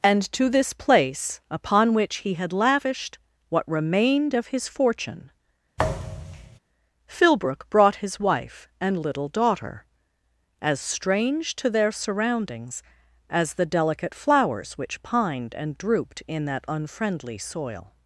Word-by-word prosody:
And 200 -1 +5
to 260 0 +2
this 270 0 +3
place, 150 - +3
upon 205 +8 +4
which 215 -3 +1
he 200 - -3
had 180 0 -5
lavished 265 +5 +1 0.3
what 165 0 0
remained 210 - +2
of 235 -2 0
his 260 -2 -3
fortune, 250 -4 -2 1.8
Philbrook 300 - +3
brought 205 -1 +7
his 205 -1 -7
wife 190 -3 -1
and 190 0 0
little 145 -3 -4
daughter, 220 +3 -1 0.8
as 150 -3 0
strange 240 - -1
to 255 - 0
their 215 -2 +3
surroundings 210 - -3 0.4
as 170 -3 0
the 180 - 0
delicate 160 +1 -1
flowers 290 -2 +2
which - - -7
pined 150 - -2
and 150 -1 -7
drooped 220 +7 -2
in 155 -1 -4
that 135 -2 -4
unfriendly 155 - -5
soil. - - -9
200 Hz, 125 wpm, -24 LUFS, 155-235 Hz, 1.8 s, brought